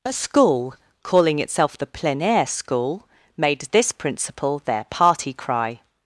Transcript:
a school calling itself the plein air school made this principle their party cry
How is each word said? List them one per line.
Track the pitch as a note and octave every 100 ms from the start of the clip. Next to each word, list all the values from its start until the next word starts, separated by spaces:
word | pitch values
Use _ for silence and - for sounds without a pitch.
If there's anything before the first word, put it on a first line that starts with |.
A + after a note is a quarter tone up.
a | C4
school | B3+ - C#4+ A#3 B2+ B2+ - _ _
calling | - F3+ E3 D3
itself | - - D3+ -
the |
plein | C#3+ - D#3+ C#3
air | F3+ A3+ C#3
school | - - B2+ B2+ F#3 _ _ _ -
made | D3 C#3+ -
this | G#3+ A3+
principle | - C#3+ - - - C#3 C#3+
their | - A2
party | A2 - F3 E3 C#3
cry | C3 - B2 A2+ A#2 _ _